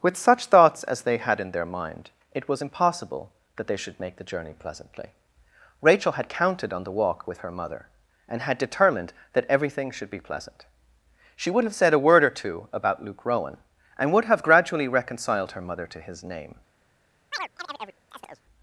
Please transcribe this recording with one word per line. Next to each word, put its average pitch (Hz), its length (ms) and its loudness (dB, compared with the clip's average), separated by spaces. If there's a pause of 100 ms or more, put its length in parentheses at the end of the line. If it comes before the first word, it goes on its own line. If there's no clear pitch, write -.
With 180 160 0
such - 300 4
thoughts 165 360 8
as - 200 -6
they 120 140 0
had 113 220 0
in 95 120 -6
their 87 140 -4
mind 85 440 -10 (220)
it - 180 -8
was 139 140 -2
impossible 139 720 -4 (260)
that 107 100 -8
they 104 80 -2
should - 240 -12
make 90 160 -10
the 92 140 -18
journey 82 240 -10
pleasantly. - 580 -14 (720)
Rachel 170 320 4
had 151 160 -6
counted 180 420 -2
on 92 120 -6
the 95 80 -8
walk 98 360 -2
with 90 120 -10
her 87 120 -10
mother, 82 380 -12 (360)
and 117 160 -8
had 131 160 -4
determined 123 540 0 (220)
that 127 160 2
everything 139 420 -2
should - 180 -12
be 98 100 -10
pleasant. - 480 -14 (680)
She - 160 -6
would 233 140 0
have 214 100 -6
said 165 200 4
a 139 100 2
word 160 180 8
or 139 80 2
two 92 420 -10
about - 300 -2
Luke 101 220 -14
Rowan, 95 320 -4 (420)
and 143 140 0
would 220 140 2
have 214 180 2
gradually 160 460 4
reconciled 120 640 -2
her 95 100 -12
mother 87 240 -8
to - 160 -18
his 87 200 -16
name. 82 340 -14 (2000)